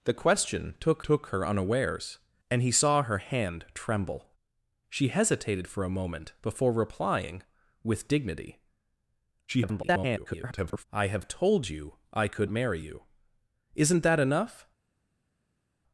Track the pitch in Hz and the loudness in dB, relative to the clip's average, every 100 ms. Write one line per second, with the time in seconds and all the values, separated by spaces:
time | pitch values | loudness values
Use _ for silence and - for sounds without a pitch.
0 | - 117 165 202 - 90 80 - 160 156 | 0 2 4 4 2 -2 -4 -2 0 0
1 | - 147 - 98 85 101 92 123 95 82 | 2 2 2 -2 0 0 2 0 0 -4
2 | - - _ _ _ 123 123 113 147 147 | -10 -14 _ _ _ 0 2 4 4 4
3 | 117 98 - 131 95 85 - - - 104 | 2 -2 -2 -2 -2 -4 -12 -10 -2 0
4 | 90 69 - _ _ _ _ _ _ - | 0 -6 -10 _ _ _ _ _ _ -2
5 | 135 165 220 - - 98 87 - 92 92 | 0 2 2 2 0 -4 -4 -4 -4 -2
6 | 92 78 80 _ 113 - 127 113 107 - | -4 -6 -12 _ -8 0 2 2 -2 -2
7 | 180 143 90 92 - _ _ _ 110 107 | -2 0 -4 -12 -16 _ _ _ -2 -2
8 | - 147 110 76 - - _ _ _ _ | 0 0 0 -8 -10 -16 _ _ _ _
9 | _ _ _ _ - 127 110 104 - 175 | _ _ _ _ -2 0 0 0 2 2
10 | 131 107 - 87 120 - 92 - - 104 | 2 -2 -4 -6 -6 -4 -4 -4 -6 -2
11 | 98 101 - - 185 208 98 78 73 - | 0 0 -6 0 2 2 0 -8 -10 -16
12 | _ - 104 - 104 107 123 85 78 82 | _ -2 -2 0 0 0 -2 -4 -6 -14
13 | _ _ _ _ _ _ _ - 151 180 | _ _ _ _ _ _ _ 0 4 4
14 | 165 160 135 151 220 - - _ _ _ | 4 4 2 0 -2 -8 -20 _ _ _
15 | _ _ _ _ _ _ _ _ _ | _ _ _ _ _ _ _ _ _